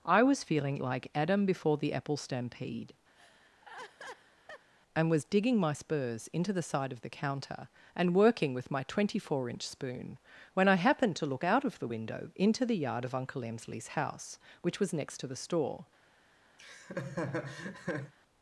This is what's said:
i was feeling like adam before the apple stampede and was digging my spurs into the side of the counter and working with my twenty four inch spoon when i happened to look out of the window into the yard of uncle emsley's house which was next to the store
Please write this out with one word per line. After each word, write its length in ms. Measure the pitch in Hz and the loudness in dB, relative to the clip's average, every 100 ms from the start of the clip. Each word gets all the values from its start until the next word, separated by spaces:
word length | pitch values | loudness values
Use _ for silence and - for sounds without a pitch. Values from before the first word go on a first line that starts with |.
| - | 6
i 160 | 190 | 8
was 200 | 262 277 | 8 6
feeling 340 | - 151 139 139 | 4 2 2 0
like 340 | 127 127 - | -2 -2 -2
adam 320 | 147 156 202 | 0 2 4
before 320 | 196 175 156 147 | 2 2 2 2
the 160 | 147 | 0
apple 240 | 139 - 147 | -2 -2 -4
stampede 800 | - 131 123 - 131 113 110 - _ _ - _ _ _ - - 494 _ 539 453 _ _ - - _ _ _ 156 | -2 -4 -4 -6 -8 -6 -10 -18 _ _ -20 _ _ _ -18 -16 -16 _ -16 -16 _ _ -20 -20 _ _ _ -2
and 160 | 165 | 2
was 120 | 160 | 2
digging 340 | - 208 220 233 | 2 0 2 2
my 160 | 160 | 2
spurs 580 | 139 - 151 123 113 - | -2 -4 -2 -2 -6 -6
into 220 | 160 180 | -4 -2
the 80 | 185 | -2
side 280 | 160 147 135 | -2 -4 -4
of 120 | 120 | -8
the 80 | 123 | -12
counter 580 | - 143 139 - - 127 _ - | -6 -4 -4 -8 -12 -12 _ -14
and 220 | - 180 175 | -2 2 6
working 380 | 220 233 147 | 6 6 -2
with 160 | 127 - | -2 -4
my 120 | 135 | -6
twenty 340 | 135 - 208 202 | -2 0 0 -2
four 320 | - 143 123 | -2 -2 -2
inch 180 | - - | -6 -10
spoon 500 | - 131 127 - 131 - - - | -8 -8 -8 -10 -14 -18 -20 -6
when 160 | - 196 | 4 6
i 60 | 190 | 6
happened 420 | 208 294 226 156 | 6 4 2 2
to 80 | 151 | -2
look 180 | 131 | 0
out 220 | 170 240 285 | 2 2 2
of 120 | - | -4
the 100 | 127 | -6
window 440 | 113 110 - - - | -4 -6 -8 -10 2
into 280 | 196 220 | 4 4
the 140 | 240 214 | 0 0
yard 260 | 131 117 | 0 -2
of 120 | 123 131 | -2 -4
uncle 260 | 131 135 | -4 -6
emsley's 560 | 120 113 - 113 - - | -6 -8 -10 -10 -6 -4
house 400 | 139 - - - - - | -4 -6 -14 -16 -20 -6
which 160 | 175 - | -4 -2
was 160 | 196 | -2
next 260 | 160 - - | -2 -4 -8
to 80 | 131 | -10
the 80 | 127 | -10
store 500 | - 170 120 - - _ _ _ _ _ _ _ - - - - 135 - - 311 - - 180 - - 143 131 _ _ _ | -2 0 0 -4 -14 _ _ _ _ _ _ _ -20 -20 -12 -10 -8 -6 -4 -4 -6 -10 -12 -10 -8 -8 -8 _ _ _